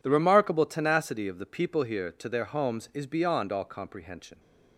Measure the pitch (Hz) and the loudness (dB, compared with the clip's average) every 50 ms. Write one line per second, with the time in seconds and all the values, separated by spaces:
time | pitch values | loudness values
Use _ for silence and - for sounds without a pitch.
0 | _ 135 143 151 165 180 196 208 208 - 175 156 151 - - 160 151 156 156 160 | _ 4 4 4 6 8 8 6 6 6 2 2 2 2 0 -2 2 2 2 2
1 | 151 - 131 110 104 98 90 87 95 _ - - 175 170 - 160 135 113 113 98 | 2 0 -6 -4 -4 -6 -6 -8 -12 _ -4 -4 -4 -2 0 -2 -2 -2 -2 -4
2 | 90 85 - _ - 120 110 117 110 - - 151 143 123 113 113 - - _ 143 | -4 -6 -8 _ -8 -4 -4 -4 -4 -4 -2 -2 0 0 -2 -4 -8 -10 _ -10
3 | 143 131 156 165 170 175 165 131 101 95 101 98 95 - - - 95 - - 101 | -8 -6 -2 -2 0 0 0 0 -2 -2 -2 -4 -4 -6 -8 -10 -10 -10 -12 -14
4 | 82 87 90 82 - - - _ _ _ _ _ _ _ _ | -12 -12 -14 -14 -14 -20 -20 _ _ _ _ _ _ _ _